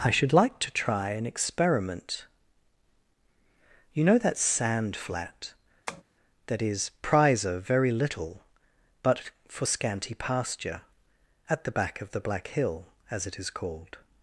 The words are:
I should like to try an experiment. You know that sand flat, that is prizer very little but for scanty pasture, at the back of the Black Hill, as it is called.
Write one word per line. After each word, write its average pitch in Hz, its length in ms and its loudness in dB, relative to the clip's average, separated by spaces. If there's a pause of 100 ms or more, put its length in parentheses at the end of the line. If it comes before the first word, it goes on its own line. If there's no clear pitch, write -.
I 127 60 4
should 135 240 2
like 202 260 6
to - 120 -6
try 101 400 -2
an 110 160 -4
experiment. 113 960 -2 (1700)
You 151 100 2
know 202 140 8
that 233 220 2
sand 113 560 0
flat, - 580 -10 (960)
that 110 140 -2
is 104 300 -2 (100)
prizer 117 600 4
very 127 300 2
little 113 520 -4 (580)
but - 280 2 (180)
for - 180 -4
scanty 104 520 -4
pasture, 120 680 -4 (680)
at 156 160 -2
the 123 60 -2
back 101 300 -2
of 101 100 -10
the 104 100 -4
Black 101 260 -4
Hill, 87 400 -2 (240)
as 101 160 -6
it - 100 -10
is 92 140 -10
called. 82 460 -10 (240)